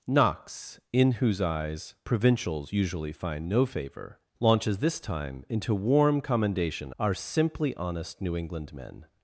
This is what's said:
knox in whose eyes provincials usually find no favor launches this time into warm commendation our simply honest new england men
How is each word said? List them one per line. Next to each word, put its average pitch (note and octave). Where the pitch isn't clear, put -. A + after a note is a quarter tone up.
knox -
in C3
whose A2
eyes D#2
provincials G#2
usually F2
find D#2
no A2+
favor C#2
launches A2+
this D3+
time C#2
into A2
warm C#3+
commendation F#2
our G#2
simply D#3
honest E2+
new E2+
england D#2+
men B1